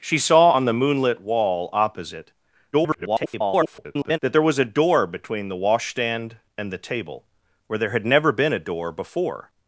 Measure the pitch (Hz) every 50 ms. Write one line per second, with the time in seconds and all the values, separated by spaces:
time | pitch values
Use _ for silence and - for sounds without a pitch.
0 | - - 165 151 - - 160 160 170 175 147 131 131 123 113 120 131 143 143 135
1 | 131 123 117 - 95 101 113 117 107 98 90 87 87 - - 104 107 107 - 101
2 | 87 76 87 82 78 _ _ _ _ _ _ _ _ _ - 147 165 151 - -
3 | - 98 107 117 131 - - 104 107 98 92 185 - - - - - - - 143
4 | 139 - 160 160 - 131 - 156 156 160 147 135 131 113 98 143 156 175 170 135
5 | 101 85 85 87 - - 113 104 101 95 92 90 95 104 110 117 - - - 135
6 | 120 117 117 117 113 113 113 - _ _ _ - 104 101 92 90 - - 127 117
7 | 95 - 67 - _ _ _ _ _ _ _ _ _ _ 110 107 110 104 110 117
8 | 101 117 131 151 151 156 113 104 139 156 127 95 82 98 87 82 85 85 78 85
9 | 87 - - 175 180 139 71 52 - _ _ _ _